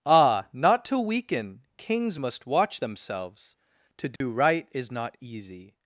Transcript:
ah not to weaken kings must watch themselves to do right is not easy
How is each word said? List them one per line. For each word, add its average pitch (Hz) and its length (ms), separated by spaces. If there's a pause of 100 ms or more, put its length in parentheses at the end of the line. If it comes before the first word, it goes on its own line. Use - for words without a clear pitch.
ah 143 460
not 180 340
to 262 140
weaken 139 640 (160)
kings 226 400
must 127 320
watch 175 320
themselves 101 800 (400)
to - 100
do 127 240
right 156 400
is 123 200
not 117 300
easy 101 520 (120)